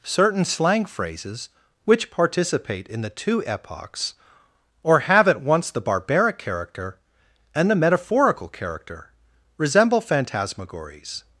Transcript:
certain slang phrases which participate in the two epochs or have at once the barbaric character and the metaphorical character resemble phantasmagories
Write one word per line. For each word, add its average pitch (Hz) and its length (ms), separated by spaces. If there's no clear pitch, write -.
certain 190 420
slang 196 400
phrases 98 640
which 226 260
participate 165 760
in 113 140
the 107 80
two - 360
epochs - 720
or 160 180
have 196 260
at 147 140
once 151 300
the 120 100
barbaric 135 560
character 92 640
and 170 160
the 220 60
metaphorical 180 720
character - 640
resemble 208 440
phantasmagories 95 1200